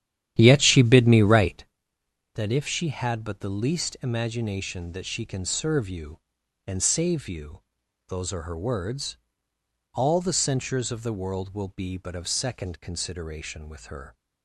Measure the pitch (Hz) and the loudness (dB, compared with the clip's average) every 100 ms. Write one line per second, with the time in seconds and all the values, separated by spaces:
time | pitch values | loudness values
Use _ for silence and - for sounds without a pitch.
0 | _ _ _ - 117 143 - 139 120 127 | _ _ _ 8 10 10 8 6 8 8
1 | 117 113 101 110 90 - - _ _ _ | 8 8 8 6 4 -2 -20 _ _ _
2 | _ _ _ - 104 131 - - 170 - | _ _ _ -8 -2 -2 -2 -4 -4 -4
3 | 123 117 110 101 101 101 123 170 - - | -4 -4 -8 -8 -6 -2 -2 -2 -6 -6
4 | 131 117 117 117 110 98 - 92 87 90 | -4 -2 -4 -4 -4 -4 -6 -8 -10 -10
5 | - - 113 98 90 - 156 156 98 90 | -8 -8 -8 -6 -4 -4 0 -2 -2 -10
6 | 76 82 _ _ _ _ - 92 - - | -12 -16 _ _ _ _ -8 -2 0 0
7 | 175 165 - 82 73 - _ _ _ _ | -2 -2 -6 -10 -12 -18 _ _ _ _
8 | _ 92 90 92 82 82 107 113 90 139 | _ -8 -6 -6 -8 -6 -4 -4 -4 -6
9 | - - _ _ _ _ _ _ _ - | -8 -12 _ _ _ _ _ _ _ -2
10 | 135 175 180 - - 131 - 131 117 117 | 0 2 0 -2 0 -2 -2 -4 -4 -6
11 | 117 104 92 95 98 101 98 - 92 92 | -6 -6 -4 -6 -6 -8 -8 -6 -8 -8
12 | 90 87 87 - 131 - 92 82 - 87 | -8 -10 -4 -4 -4 -6 -10 -10 -10 -8
13 | - 87 80 78 - 80 78 76 - 73 | -8 -8 -10 -10 -12 -14 -14 -16 -14 -16
14 | 67 _ _ _ | -16 _ _ _